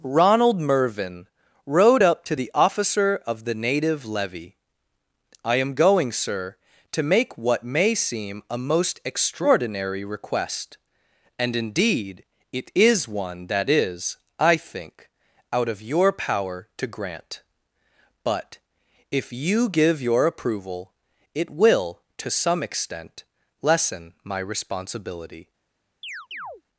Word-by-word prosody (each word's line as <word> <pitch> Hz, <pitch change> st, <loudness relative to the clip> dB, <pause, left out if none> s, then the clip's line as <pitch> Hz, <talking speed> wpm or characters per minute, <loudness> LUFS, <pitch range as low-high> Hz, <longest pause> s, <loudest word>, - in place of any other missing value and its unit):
Ronald 195 Hz, -, +5 dB
Mervyn 115 Hz, -, -1 dB, 0.4 s
rode 205 Hz, -, +7 dB
up 170 Hz, -4 st, +4 dB
to 155 Hz, -, -2 dB
the 130 Hz, -6 st, -4 dB
officer 200 Hz, 0 st, +3 dB
of 115 Hz, -1 st, -6 dB
the 115 Hz, -1 st, -3 dB
native 145 Hz, +5 st, -1 dB
levy. 100 Hz, -4 st, -7 dB, 0.9 s
"I 120 Hz, +1 st, +2 dB
am 130 Hz, +2 st, 0 dB
going, 165 Hz, -3 st, +4 dB
sir, 95 Hz, -2 st, -3 dB, 0.3 s
to 155 Hz, -, -1 dB
make 190 Hz, -, +2 dB
what 120 Hz, 0 st, 0 dB
may 170 Hz, -, +2 dB
seem 105 Hz, -, -2 dB
a 120 Hz, -, -4 dB
most 160 Hz, +8 st, 0 dB
extraordinary 100 Hz, -, +1 dB
request, 105 Hz, 0 st, -5 dB, 0.6 s
and 125 Hz, -1 st, -1 dB
indeed 110 Hz, -, -1 dB, 0.3 s
it 130 Hz, 0 st, -7 dB
is 215 Hz, -, +6 dB
one 90 Hz, -4 st, -7 dB
that 100 Hz, +5 st, -1 dB
is, 90 Hz, -, +1 dB, 0.2 s
I -, -, +5 dB
think, -, -, -14 dB, 0.4 s
out 120 Hz, -1 st, 0 dB
of 110 Hz, -2 st, -6 dB
your 165 Hz, -, +3 dB
power 95 Hz, -, -4 dB
to -, -, -5 dB
grant; -, -, -10 dB, 0.8 s
but, -, -, -4 dB, 0.5 s
if 135 Hz, -1 st, -3 dB
you 195 Hz, -, 0 dB
give 160 Hz, -3 st, +3 dB
your 120 Hz, +3 st, +3 dB
approval, 95 Hz, -, -5 dB, 0.4 s
it 170 Hz, +3 st, -3 dB
will 150 Hz, -, +3 dB, 0.2 s
to -, -, -7 dB
some -, -, +2 dB
extent -, -, -6 dB, 0.4 s
lessen 150 Hz, -, +1 dB
my 95 Hz, -1 st, -5 dB
responsibility." 95 Hz, -4 st, -7 dB
120 Hz, 120 wpm, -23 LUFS, 100-165 Hz, 0.9 s, rode